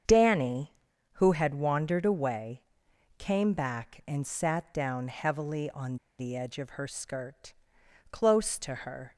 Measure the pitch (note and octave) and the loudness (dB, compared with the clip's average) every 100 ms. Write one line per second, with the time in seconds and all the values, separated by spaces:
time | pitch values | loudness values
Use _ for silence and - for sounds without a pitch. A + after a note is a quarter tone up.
0 | - A3+ A3+ F#3+ B2+ B2 C#3+ _ _ _ | 8 8 8 4 0 -2 -8 _ _ _
1 | _ - F#3 D#3+ D3+ C#3+ D3 D3 D3+ F3 | _ 4 4 4 0 0 0 0 0 0
2 | G3+ F#3 C3+ A2+ A2 B2 _ _ _ _ | 0 0 -2 -2 -8 -12 _ _ _ _
3 | _ _ - G3 G#3 F#3+ C3+ A#2 A#2 - | _ _ -2 0 2 0 -2 -4 -10 -18
4 | - C#3+ C#3 - E3 E3 - D#3 C3+ B2+ | -6 -6 -4 -2 0 -2 -4 -4 -2 -4
5 | B2+ - D#3 D3 D3 D3+ D3 C#3+ C3 B2+ | -6 -2 -2 -2 -4 -4 -6 -6 -8 -8
6 | _ - B2 B2 B2 - C3 - C#3 - | _ -12 -8 -6 -8 -8 -10 -8 -10 -10
7 | - C3 B2+ - - - _ _ _ - | -8 -8 -10 -14 -20 -20 _ _ _ -20
8 | - - A3+ G#3+ G#3+ - - B2+ - C3 | -20 2 4 6 2 -6 -8 -10 -10 -12
9 | B2+ | -14